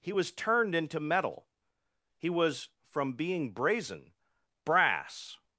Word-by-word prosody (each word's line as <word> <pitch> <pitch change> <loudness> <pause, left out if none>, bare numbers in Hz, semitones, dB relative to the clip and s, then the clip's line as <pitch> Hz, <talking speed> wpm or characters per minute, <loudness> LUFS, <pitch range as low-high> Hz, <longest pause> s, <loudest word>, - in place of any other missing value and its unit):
He 180 - -7
WAS 185 -3 -1
turned 225 0 +2
into 165 -1 -1
metal! 160 +5 -1 0.7
He 165 - -3
was, 170 -3 0
from 135 -4 -4
being 155 - -3
BRAZEN, - - -2 0.5
BRASS! - - +2
165 Hz, 120 wpm, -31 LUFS, 150-185 Hz, 0.7 s, turned